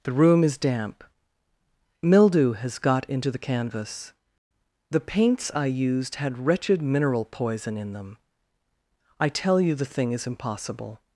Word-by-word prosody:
The 130 - -4
room 165 +5 +6
is 150 -4 +1
damp. 120 -8 -3 1.0
Mildew 175 - +6
has 115 +2 -8
got 130 -1 +1
into 135 0 -3
the 130 - -6
canvas. 120 -5 -6 0.8
The 160 - +1
paints 230 +10 +1
I 145 -2 -1
used 130 0 -2
had 135 -3 -5
wretched 175 +6 +1
mineral 140 -4 0
poison 110 -1 -6
in 105 -1 -9
them. 100 +1 -14 1.0
I 155 - +2
tell 185 +5 +2
you 165 -4 +1
the 140 0 -3
thing 135 -3 -3
is 120 -1 -5
impossible." 110 -3 -8
130 Hz, 145 wpm, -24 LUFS, 120-155 Hz, 1.0 s, room